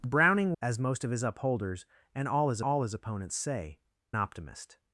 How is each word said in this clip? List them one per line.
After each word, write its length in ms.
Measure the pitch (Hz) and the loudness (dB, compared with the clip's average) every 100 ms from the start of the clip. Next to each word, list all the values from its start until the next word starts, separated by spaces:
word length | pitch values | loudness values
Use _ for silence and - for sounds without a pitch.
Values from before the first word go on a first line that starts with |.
Browning 540 | 127 143 170 202 196 170 | 2 6 6 6 2 0
as 180 | 120 113 | -2 0
most 240 | 127 131 | 0 0
of 60 | 120 | -2
his 120 | 120 | 0
upholders 640 | 120 - 135 120 98 90 - - _ | -2 0 -2 0 -2 -6 -10 -20 _
and 140 | 135 139 | -6 -2
all 220 | 143 147 | 2 2
his 100 | 110 | 0
all 220 | 123 143 | 0 0
his 100 | 117 | 0
opponents 440 | 107 113 104 92 - | -4 -4 -6 -4 -6
say, 440 | 147 127 78 73 _ _ _ 110 | -4 -4 -6 -12 _ _ _ -2
optimist. 640 | 98 - 73 - - - _ | -2 -4 -12 -14 -18 -20 _